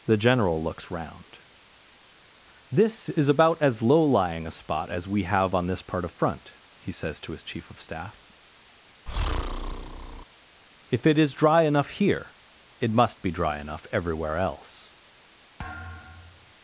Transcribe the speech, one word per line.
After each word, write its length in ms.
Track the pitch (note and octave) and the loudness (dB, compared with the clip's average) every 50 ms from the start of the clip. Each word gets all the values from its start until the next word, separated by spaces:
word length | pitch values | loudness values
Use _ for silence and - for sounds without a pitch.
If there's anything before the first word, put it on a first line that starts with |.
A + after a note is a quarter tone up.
| _ | _
The 120 | - A2+ | 4 2
General 440 | G#2 G#2+ A#2+ C3 B2+ G#2 F2+ E2 D#2+ | 4 6 4 4 4 2 2 2 0
looks 280 | D#2+ E2 D#2+ - - - | -2 -4 -6 -8 -10 -8
round. 500 | F#2 E2+ D#2+ D2+ - F2 - - - - - - - - - - - - - - - - - - - - - - - - - - - - - - | -8 -8 -8 -10 -12 -18 -20 -20 -20 -20 -20 -20 -20 -20 -20 -20 -20 -20 -20 -20 -20 -20 -20 -20 -20 -20 -20 -20 -20 -20 -20 -20 -20 -20 -12 -2
'This 380 | B2 D3+ A3 A3 G#3+ - - - | 2 2 2 2 0 -6 -10 -4
is 200 | - E3 C#3+ C#3 | 0 0 2 4
about 320 | C#3+ D3+ D#3+ E3 E3 - | 6 6 4 4 4 2
as 220 | D3+ C#3 A#2 G#2+ A2+ | 2 0 2 2 4
low 200 | A#2 C#3+ E3 D#3+ | 6 6 6 6
lying 440 | D3 B2+ G2+ F#2 F2 E2 E2 D#2+ | 6 4 4 2 0 -2 -6 -6
a 40 | E2 | -8
spot 380 | - - - - D#2+ D#2 F2+ - | -10 -12 -6 -4 -4 -4 -2 -4
as 180 | F2 F2+ E2+ | -6 -6 -4
we 160 | F#2+ G2+ G#2 F2+ | -2 0 0 0
have 320 | F2 G#2 F#2+ F#2+ F2+ F#2 | 2 2 2 2 2 2
on 120 | F2+ F2+ | 0 0
this 160 | F2+ F#2 - | 0 -4 -4
part 240 | - - - F2+ F2 | -6 -6 -4 -4 -4
of 60 | E2 | -6
front,' 420 | - - E3 B2+ D2+ C2 - - - - - - - - | -4 -2 -2 -2 -2 -6 -12 -20 -20 -20 -20 -20 -20 -12
he 140 | - - | -10 -10
says 280 | - - - D#2+ D2 - | -8 -6 -6 -6 -6 -8
to 120 | - - | -10 -10
his 120 | D#2+ D2 - | -10 -10 -10
Chief 260 | - - E2 - - | -12 -12 -12 -12 -12
of 100 | - - | -14 -14
Staff. 520 | - - E2 D#2+ E2+ G#2+ - - - - - - - - - - - - - - - - - - - - - - - C2 B1+ B1+ C2 C2 B1+ B1+ B1+ B1 B1 B1 B1+ B1+ B1+ B1+ B1+ - - - - - - - - - - - - - - - - - | -12 -10 -10 -10 -10 -12 -16 -20 -20 -20 -20 -20 -20 -20 -20 -20 -20 -20 -20 -20 -20 -20 -20 -14 -12 -6 -4 -4 -2 -2 -2 -4 -4 -4 -8 -8 -8 -8 -10 -10 -12 -14 -14 -14 -14 -16 -16 -18 -18 -20 -20 -20 -20 -20 -20 -20 -20 -20 -20 -20 -4 -4
'If 160 | C#3 A#2 - | -4 2 4
it 140 | D#3+ D3+ D3+ | 4 6 6
is 140 | D#3+ C#3+ - | 4 2 2
dry 300 | - D#3 D3+ D#3 E3+ E3 | 2 4 6 6 6 4
enough 280 | D3+ D3 C#3+ C3 - | 4 4 2 0 -2
here 440 | - - G3+ F3 F#2+ C#2 - - - - - - - - - - - - | -2 0 2 2 2 0 -4 -12 -20 -20 -20 -20 -20 -20 -20 -20 -6 -4
it 120 | B2 A2 | -2 0
must 300 | A2 A#2+ A#2+ A#2 - - | 4 4 2 2 0 -4
be 100 | - F#2+ | -4 -4
dry 280 | D#2+ F2+ E2+ D#2 D2+ D2 | -2 0 -2 -2 -2 -4
enough 260 | C#2+ D2+ D2+ - - - | -8 -10 -10 -12 -10 -4
everywhere 460 | - G#2 E2+ E2+ D#2+ D#2 D#2+ D#2 D#2 | -4 -2 -2 -2 -4 -4 -4 -2 -2
else.' 560 | E2+ F#2+ F2 C#2+ - - - - - - - - - - - - - - - - - - - - - - - - F5 - - - - - - - - - - - - - - - - | 0 -2 -2 -4 -6 -14 -18 -18 -18 -18 -20 -20 -20 -20 -20 -20 -20 -20 -20 -20 -20 -20 -20 -18 -16 -14 -14 -12 -14 -14 -14 -16 -18 -20 -20 -20 -20 -20 -20 -20 -20 -20 -20 -20 -20